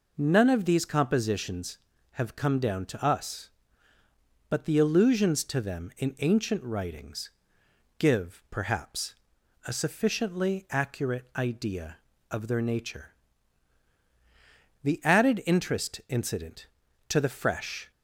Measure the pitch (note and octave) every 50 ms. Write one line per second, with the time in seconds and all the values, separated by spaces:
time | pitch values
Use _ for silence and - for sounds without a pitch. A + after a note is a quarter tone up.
0 | _ _ _ - D3 D3 E3 G#3 A#3+ C4 C4 A#3 F#3 F3 E3+ E3+ - - - D3+
1 | C#3+ C3 C#3+ C3 A2 A2 G#2 F#2 - - F#2 F2 F2+ - - _ _ _ _ _
2 | _ _ _ - B2 G#2+ - - D3 D3 C#3 C3 B2+ A2 F#2+ F#2+ F#2 - - -
3 | - C#3+ C#3 - - - - - - _ _ _ _ _ _ _ _ _ _ _
4 | _ _ _ _ _ _ _ _ _ _ D3+ D3 - - D3+ D3+ D3+ D3+ D#3 F3
5 | G#3+ B3+ C4 G3+ G#3 F#3 D3+ - - - - C3+ G#2+ G2+ F2+ E2+ F2 E2+ - -
6 | C3+ C#3 - - C#3 D3+ G#3 A3+ A3 - A3 F3 B2+ B2 A2 G#2 F#2+ F2 D#2 D2
7 | C#2 C#2+ D#2+ - - - _ _ _ _ _ _ _ _ _ _ _ _ _ _
8 | - D#3 B2+ G2+ F2 E2+ - - _ _ - G#2+ G2 G2 A#2 E2+ - _ - -
9 | - - - _ _ _ _ _ _ _ _ _ - - B2 - - D3+ - -
10 | - G#3+ - - A#3 G3 F3 F3+ F#3 F#3+ G3 F#3+ - _ - C3+ C#3 - - -
11 | D3 B2+ B2 B2 B2+ _ _ - B2+ B2 A#2 A2+ - G#2+ F#2+ F2 D#2+ D#2 - _
12 | _ _ _ _ _ _ - A2+ G#2+ A2 A#2+ A#2 A#2 A#2 A#2 A#2 A2+ - - -
13 | - - _ _ _ _ _ _ _ _ _ _ _ _ _ _ _ _ _ _
14 | _ _ _ _ _ _ _ _ _ - - _ _ _ _ _ - C#3 D#3 -
15 | - D3+ F3 G#3 A#3 C4+ B3 G3 - E3+ E3+ F3+ - - - D#3 - - - -
16 | - - C3 A#2+ A2+ - A2+ F2 D#2+ D#2+ - - - _ _ _ _ _ _ _
17 | _ _ - D#3 C#3 C3 - - - A#2+ F2 - - - - - - - _ _